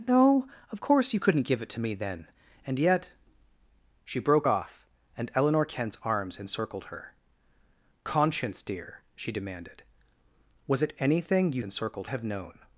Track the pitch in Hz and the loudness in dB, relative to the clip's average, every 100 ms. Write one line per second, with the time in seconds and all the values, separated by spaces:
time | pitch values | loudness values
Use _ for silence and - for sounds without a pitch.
0 | 240 254 262 277 262 - - 202 - 285 | 4 6 8 6 0 -16 -14 -10 4 4
1 | 240 202 - 156 123 123 113 - 113 98 | 4 2 2 2 2 -2 -2 -4 -4 -4
2 | 101 87 82 _ _ _ - 131 165 185 | -6 -6 -12 _ _ _ -6 0 2 2
3 | - _ _ _ _ _ _ _ _ _ | 0 _ _ _ _ _ _ _ _ _
4 | - 127 123 151 143 101 - - _ _ | -6 -2 4 4 4 0 -2 -18 _ _
5 | _ - 123 131 147 156 151 - 117 - | _ -8 -2 0 2 2 0 -4 -6 -6
6 | 113 107 95 90 101 - 110 98 - 82 | -2 -2 -2 -8 -8 -6 -6 -8 -10 -16
7 | - _ _ _ _ _ _ _ _ _ | -16 _ _ _ _ _ _ _ _ _
8 | - 156 156 156 117 - - 92 - - | -4 2 2 0 -6 -6 -8 -8 -10 -20
9 | _ - - 107 98 90 87 - _ _ | _ -10 -8 -6 -8 -10 -14 -18 _ _
10 | _ _ _ _ _ _ - 135 147 - | _ _ _ _ _ _ -4 -2 -2 -2
11 | 135 165 170 190 185 131 101 - 110 - | 0 0 2 0 2 -2 -6 -6 -6 -8
12 | 95 127 113 101 90 - _ | -8 -6 -4 -6 -8 -18 _